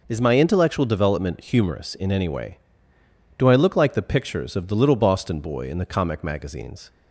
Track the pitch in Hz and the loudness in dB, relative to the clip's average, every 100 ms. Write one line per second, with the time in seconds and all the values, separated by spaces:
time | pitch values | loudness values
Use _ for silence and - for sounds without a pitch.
0 | - 113 123 127 160 190 165 - 127 104 | -6 0 4 4 4 4 2 0 0 2
1 | 101 92 92 - - 123 95 73 - - | 2 2 -2 -6 0 0 2 -4 -12 -6
2 | 95 98 87 67 53 - _ _ _ _ | -2 -2 -2 -4 -10 -16 _ _ _ _
3 | _ _ _ - 127 127 180 190 151 - | _ _ _ 0 4 4 4 2 0 0
4 | - 139 - 85 64 98 90 107 143 120 | -2 -4 -2 -8 -6 -8 -4 0 2 4
5 | 104 95 - 80 78 67 65 85 92 - | 2 2 -4 -8 -6 -8 -6 -6 -4 -2
6 | 87 76 80 73 71 73 60 - - _ | -4 -4 -8 -8 -10 -12 -14 -16 -20 _
7 | _ | _